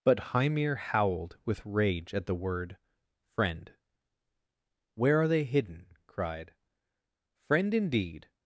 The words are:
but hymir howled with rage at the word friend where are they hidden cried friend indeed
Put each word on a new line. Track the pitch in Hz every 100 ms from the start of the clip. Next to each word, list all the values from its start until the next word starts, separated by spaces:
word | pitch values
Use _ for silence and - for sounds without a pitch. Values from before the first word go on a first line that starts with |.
but | - 120 -
hymir | 123 139 151 147 143
howled | - 110 104 87 85 -
with | - 107
rage | 107 104 104 87 85
at | 98
the | 92
word | 90 92 90 90 95 _ _ _ _
friend | _ - 98 80 - _ _ _ _ _ _ _ _ _ _ _ _
where | - 127 156
are | 160
they | 160
hidden | 139 139 101 82 85 - _
cried | - 85 80 82 _ _ _ _ _ _ _ _ _
friend | _ 156 202
indeed | 220 196 120 90 78 - _